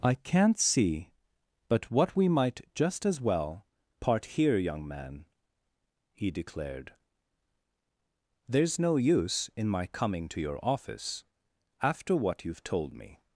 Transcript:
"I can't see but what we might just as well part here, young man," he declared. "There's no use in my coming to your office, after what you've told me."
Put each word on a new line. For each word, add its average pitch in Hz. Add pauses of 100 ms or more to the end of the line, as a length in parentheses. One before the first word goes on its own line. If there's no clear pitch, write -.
"I 127
can't 202
see 87 (580)
but 113
what 143
we 190
might 135
just 170
as 175
well 87 (360)
part 113
here, 151
young 78
man," 71 (880)
he 104
declared. 73 (1500)
"There's 156
no 170
use 123
in 110
my 92
coming 90
to -
your 73
office, - (580)
after 151
what 107
you've 82
told 78
me." 53 (140)